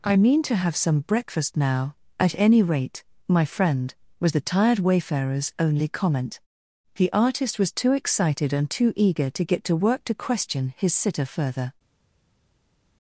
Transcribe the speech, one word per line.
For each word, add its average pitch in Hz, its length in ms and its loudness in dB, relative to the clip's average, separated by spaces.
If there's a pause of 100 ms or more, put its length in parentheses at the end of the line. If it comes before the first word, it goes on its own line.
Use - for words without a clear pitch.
"I 202 120 2
mean 240 280 6
to 247 120 -2
have 175 200 0
some 151 260 0
breakfast 208 540 -4
now 135 400 -2 (240)
at 180 160 2
any 220 280 6
rate, 151 400 -2 (240)
my 170 180 4
friend," 139 480 0 (260)
was 170 120 0
the 151 100 0
tired 208 400 0
wayfarer's 139 800 -2
only 151 300 0
comment. 139 500 -2 (560)
The 180 160 2
artist 240 480 0
was 196 100 0
too - 220 0
excited 156 640 -2
and 143 180 -2
too 240 260 0
eager 165 360 0
to 185 120 -4
get - 200 -2
to 170 120 0
work 214 280 -2
to 226 100 -6
question 135 640 -4
his 185 180 -2
sitter 151 320 -4
further. 131 480 -4 (1400)